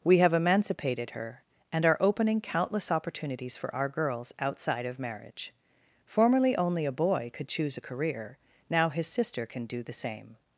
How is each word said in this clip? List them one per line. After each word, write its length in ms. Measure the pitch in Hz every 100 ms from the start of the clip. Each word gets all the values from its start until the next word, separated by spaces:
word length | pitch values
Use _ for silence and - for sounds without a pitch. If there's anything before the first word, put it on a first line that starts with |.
We 140 | 170 185
have 160 | 180
emancipated 760 | 165 170 196 - 185 143 123 120
her, 320 | 117 117 123 _ _ _
and 140 | 165
are 120 | 160 160
opening 420 | 196 208 220 220
countless 500 | - 165 180 208 -
opportunities 640 | 160 - - 147 127 127
for 180 | - 131
our 140 | 131 139
girls 460 | 147 151 120 120 -
outside 460 | 139 - - 123
of 140 | 123 127
marriage. 540 | 123 107 117 - - _ _ _ _ _
Formerly 500 | _ - 233 262 262
only 300 | 233 180 175
a 60 | 147
boy 380 | 131 175 156 120
could 140 | - 147
choose 300 | - 147 131
a 40 |
career; 580 | - 127 160 117 107 135 _ _ _
now 200 | 165 165
his 180 | 147 160
sister 380 | - 233 -
can 200 | 113 127
do 180 | 117 120
the 100 | 117
same. 440 | 123 120 107 110 113 _